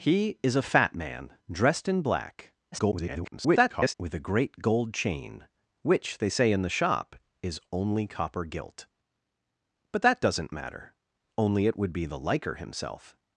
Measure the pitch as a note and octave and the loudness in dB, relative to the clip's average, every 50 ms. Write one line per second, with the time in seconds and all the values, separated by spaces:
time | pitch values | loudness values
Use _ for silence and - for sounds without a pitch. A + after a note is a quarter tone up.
0 | - D3 E3+ G3+ G#3+ A3 - _ - C3 A#2+ C3+ C3 - - C#3+ A#2 - - E2 | 4 4 4 4 2 0 -4 _ 0 2 2 2 0 4 4 4 4 4 0 -6
1 | D#2+ C#2 - - C2+ - - _ _ - E2+ E2 A2 C#3 D#3+ - - G3 F#3+ F#3 | -6 -6 -8 -12 -14 -16 -18 _ _ -10 -2 2 4 2 2 2 -2 0 0 0
2 | D#3 B2 F#2 D2 - - _ - - - _ _ _ _ - - A2 G2+ - F2+ | 2 2 0 0 -2 -6 _ -20 -20 -20 _ _ _ _ -4 0 0 0 2 0
3 | E2 F2 - D#2 F2+ - - - - D3 F3 - B3 - - - E2+ E2 - - | -4 -4 -4 -6 -8 -8 -10 -2 2 4 4 4 4 2 2 0 0 0 0 -4
4 | F2+ E2+ - E2 C#2 F#2 F#2+ A2+ C#3 - _ - - A2+ A2 A#2 A#2+ A2+ G#2 - | -6 -4 -4 -6 -4 0 2 2 0 0 _ -2 0 2 2 2 0 -2 -4 -4
5 | - G2+ E2 C#2 - - G#2+ G#2+ - _ _ _ _ _ _ _ _ C#3 F3+ - | -2 -2 -2 -2 -6 -10 -14 -16 -18 _ _ _ _ _ _ _ _ 2 2 2
6 | - - - - A2 G2 - - B2+ A2+ G2+ G2 F#2 F2+ - - E3+ F3+ - - | 2 -6 -6 -2 -2 -2 2 2 4 4 4 2 0 0 0 0 0 0 0 -2
7 | - _ - - _ _ _ _ - F2+ D#2+ - _ _ - F2+ G2 G#2 G#2 G#2+ | -2 _ -16 -20 _ _ _ _ -8 -6 -6 -8 _ _ -4 -2 0 0 0 0
8 | G#2+ G#2 - - E2+ D#2 - F#2 E2+ D#2+ D#2+ D#2+ - - _ - - _ _ _ | -2 -4 -4 -6 -6 -4 -4 -6 -8 -6 -8 -10 -10 -10 _ -20 -20 _ _ _
9 | _ _ _ _ _ _ _ _ _ _ _ _ _ _ _ _ _ _ - G#3 | _ _ _ _ _ _ _ _ _ _ _ _ _ _ _ _ _ _ -6 2
10 | - B3 B3+ _ - G2+ E2+ - D#2+ - - D2+ C2+ B1 - - - - _ _ | 2 2 2 _ 0 0 0 0 -6 -6 -8 -10 -10 -10 -12 -14 -18 -18 _ _
11 | _ _ _ _ _ _ _ - A2 G#2 G2+ G2+ G2 A2 A2 - G2+ F#2 D#2 F2 | _ _ _ _ _ _ _ 2 2 4 4 4 4 4 2 2 -2 -2 0 -2
12 | E2 D2 D2 C2+ C2 E2+ B2 - - E2 B1+ - D#2 A1 - - - A#1+ G1+ - | -4 -2 -4 -4 -2 0 0 0 -2 -4 -6 -6 -10 -10 -8 -8 -8 -8 -10 -12
13 | - - _ _ _ _ _ | -18 -20 _ _ _ _ _